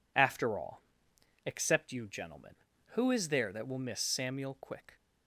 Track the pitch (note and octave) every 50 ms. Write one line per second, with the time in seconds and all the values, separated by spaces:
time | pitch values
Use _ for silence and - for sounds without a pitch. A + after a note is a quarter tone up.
0 | _ _ _ C3+ C3+ B2+ - - C#3 A#2 G#2 F#2 C#2+ - - - _ _ _ _
1 | _ _ _ _ _ _ _ _ _ - - - - - E3 D3+ - - C3+ B2
2 | A2+ G#2 - - F#2 E2 D2+ C#2+ A1 G1+ - _ _ _ _ _ _ _ - A3
3 | B3 B3+ B3+ A#3 F3+ D3+ D3+ C3+ A2+ G2 F#2+ G#2+ A#2+ C3 C3 C3 C3 B2 G#2 -
4 | - - - - C3 B2+ C3 C#3 C3+ C3+ C3 _ - - - - _ - - _
5 | _ _ _ _ _